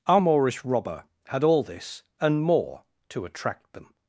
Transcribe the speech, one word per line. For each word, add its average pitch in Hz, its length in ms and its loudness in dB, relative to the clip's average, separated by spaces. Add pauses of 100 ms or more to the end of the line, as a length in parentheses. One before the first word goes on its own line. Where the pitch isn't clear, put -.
Our 185 120 6
Moorish 151 460 2
robber 95 400 -4 (220)
had 135 180 -2
all 160 180 4
this, 87 420 -12 (180)
and 151 200 0
more, 117 420 -2 (260)
to 101 160 -8
attract - 480 -8
them. - 200 -20 (140)